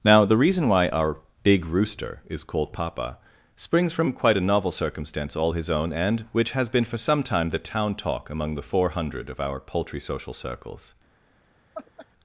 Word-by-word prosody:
Now, 105 0 +9
the 110 +2 +5
reason 170 +3 +4
why 95 -4 +5
our 80 -1 0 0.3
big 100 -4 +5
rooster 100 +6 -2
is - - -6
called 75 - -3
Papa 85 -7 -6 0.4
springs 170 0 +1
from 165 -5 +1
quite 115 -5 +4
a 95 -1 +1
novel 100 -2 +3
circumstance 75 -2 -4
all 80 +1 +1
his 85 -2 -4
own 80 +1 0
and 105 +7 0
which 115 -1 +1
has 130 -3 0
been 120 -1 +2
for 115 +1 -6
some 145 +4 +3
time 85 -9 0
the - - -1
town 105 +4 -2
talk - - -5
among 75 0 -4
the 70 - -7
Four 90 -2 +1
Hundred 80 -3 -6
of - - -10
our 70 -1 -3
poultry 70 - -6
social - - -5
circles. - - -6
95 Hz, 185 wpm, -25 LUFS, 80-115 Hz, 0.4 s, Now